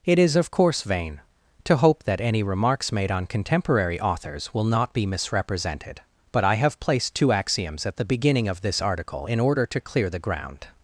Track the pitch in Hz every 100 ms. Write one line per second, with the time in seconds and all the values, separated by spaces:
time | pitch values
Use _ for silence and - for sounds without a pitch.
0 | - 175 175 160 165 - 180 - 101 92
1 | 82 73 _ _ _ _ - 151 160 156
2 | - 95 117 113 98 95 117 135 - 104
3 | 95 95 90 107 95 165 - 120 90 87
4 | 104 85 78 73 - 113 110 113 123 -
5 | 101 92 - 104 - 92 87 73 - -
6 | _ _ _ 123 98 107 143 - - 131
7 | - - 139 101 - - 85 78 101 -
8 | 110 127 143 135 107 90 104 - 101 90
9 | - 131 143 117 127 139 120 131 - 131
10 | 95 87 101 80 71 69 - _